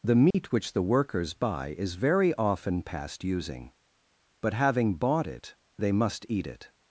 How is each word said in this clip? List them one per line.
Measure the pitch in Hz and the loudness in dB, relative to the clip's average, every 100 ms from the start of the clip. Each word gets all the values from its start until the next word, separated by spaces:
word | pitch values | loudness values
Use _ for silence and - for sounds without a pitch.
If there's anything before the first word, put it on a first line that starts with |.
The | 110 | 4
meat | 120 147 190 - | 6 6 4 0
which | 117 - | -2 0
the | 107 | 0
workers | 90 127 143 95 80 | 2 2 2 -2 -4
buy | - 117 78 69 78 | -4 -4 -4 -6 -6
is | 95 | -6
very | 87 131 190 185 | -2 0 4 2
often | - 107 95 101 90 | 2 0 0 0 -2
past | - 76 71 - | -2 -8 -8 -6
using; | 92 92 76 64 64 _ _ _ _ _ _ _ | -4 -2 -4 -10 -14 _ _ _ _ _ _ _
but | 110 | -4
having | 107 139 123 113 | 0 0 2 0
bought | 82 127 160 95 | 2 0 0 -4
it, | 62 - - _ - | -10 -16 -20 _ -4
they | 104 | 0
must | 98 113 - - | 2 0 -2 -6
eat | 104 71 | -4 -4
it. | 58 - _ _ | -12 -20 _ _